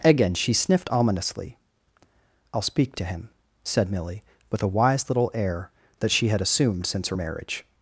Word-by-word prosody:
Again 135 - +6
she 90 +8 +1
sniffed 185 - +3
ominously. 115 -7 -1 1.0
"I'll - - -1
speak 135 -2 0
to 95 - -5
him," 85 -1 -9 0.3
said 95 - 0
Millie 90 +2 -6 0.3
with - - -4
a 100 -2 0
wise 130 +4 +3
little 120 -1 +2
air 95 -4 -3 0.3
that - - 0
she 115 - +4
had 105 -2 +1
assumed 95 - +2
since 90 -1 -2
her 95 - -4
marriage. 80 -3 -6
100 Hz, 170 wpm, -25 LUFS, 90-125 Hz, 1.0 s, Again